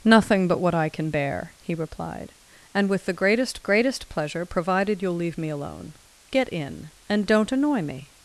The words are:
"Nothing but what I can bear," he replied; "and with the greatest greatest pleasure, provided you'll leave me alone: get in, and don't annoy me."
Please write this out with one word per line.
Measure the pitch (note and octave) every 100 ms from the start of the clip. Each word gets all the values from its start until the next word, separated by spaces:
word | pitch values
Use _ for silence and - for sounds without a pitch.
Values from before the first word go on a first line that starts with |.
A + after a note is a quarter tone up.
"Nothing | A3 A3+ - G3 F3+
but | E3+
what | F3
I | E3 D#3
can | - D#3
bear," | D3 C#3 - E3 -
he | -
replied; | E3 D#3 - E3 - - - - - -
"and | G3+ G3
with | F#3+
the | -
greatest | F3 F#3+ A3+ C4 -
greatest | - G3+ B3+ B3+ -
pleasure, | - D3 E3 F3
provided | F#3+ E3+ F#3 G3+ G3+
you'll | F#3+
leave | F3 E3+ D#3+
me | D#3
alone: | D3 C#3+ D#2 E3+ - - _ _
get | C4 B3+
in, | E3+ C#3 D#2 D#3 - -
and | G#3 G3+
don't | G#3+ G#3+
annoy | C4 D4 C4+
me." | D3 C3+ C#3 _